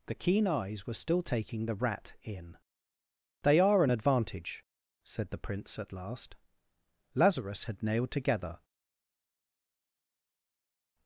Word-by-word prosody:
The - - -5
keen 200 +4 +1
eyes 105 - -3
were 115 - -3
still 170 +7 +3
taking 115 -7 -3
The 115 -2 -3
Rat - - -3
in. 90 -5 -12 0.9
"They 145 +4 +6
are 195 -1 +5
an 130 - +3
advantage," 125 0 -1 0.4
said - - -4
the - - -10
Prince 100 +2 -1
at 105 -2 -9
last. 95 +6 -3 0.8
Lazarus 155 - +5
had 105 -3 -4
nailed 115 +3 -1
together 115 - -2
115 Hz, 120 wpm, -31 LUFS, 100-150 Hz, 0.9 s, They